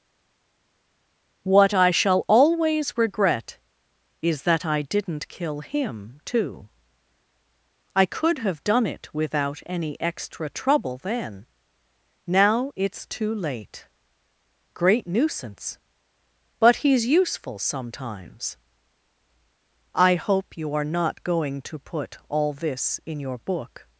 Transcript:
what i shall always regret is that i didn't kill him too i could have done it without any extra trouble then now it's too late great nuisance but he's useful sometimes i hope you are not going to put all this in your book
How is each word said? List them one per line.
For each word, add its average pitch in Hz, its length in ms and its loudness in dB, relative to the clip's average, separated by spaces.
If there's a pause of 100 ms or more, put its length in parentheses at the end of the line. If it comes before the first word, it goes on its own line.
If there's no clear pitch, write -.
(1400)
what 196 320 6
i 185 160 6
shall 185 380 2
always 311 720 4
regret 190 580 0 (640)
is 160 220 -2
that 165 200 2
i 151 200 -2
didn't 165 440 -4
kill 151 340 -8
him 139 680 -6
too 113 420 -4 (1300)
i 190 100 6
could 311 340 0
have 202 240 -4
done 226 220 2
it - 300 -6
without 147 500 -2
any 170 340 -6
extra - 520 -6
trouble 175 480 -2
then 147 480 -6 (800)
now 208 500 2
it's - 300 -4
too 220 280 -4
late 143 540 -6 (840)
great 196 320 2
nuisance 175 720 -4 (800)
but 233 260 4
he's 254 220 4
useful 277 500 0
sometimes 113 1000 -8 (1300)
i 180 240 4
hope 190 420 -2
you 151 160 -4
are 147 140 -2
not 170 340 -2
going 147 400 -2
to - 160 -12
put - 400 -8 (100)
all 151 240 -2
this 139 540 -6
in 156 120 -8
your 131 200 -6
book - 480 -8 (120)